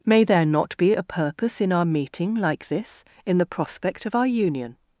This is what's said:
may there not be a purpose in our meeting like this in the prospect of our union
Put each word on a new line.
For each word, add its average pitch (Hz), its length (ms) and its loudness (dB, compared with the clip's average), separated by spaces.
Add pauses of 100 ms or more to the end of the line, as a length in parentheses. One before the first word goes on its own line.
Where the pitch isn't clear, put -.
may 220 200 6
there 175 220 4
not 151 320 0
be 190 180 4
a 196 80 -4
purpose 170 580 -4
in 190 100 2
our 175 140 2
meeting 165 480 -2
like 190 360 -2
this - 340 -6 (200)
in 180 140 2
the 175 80 4
prospect - 640 -6
of 214 80 -4
our 240 100 2
union 165 520 -2 (240)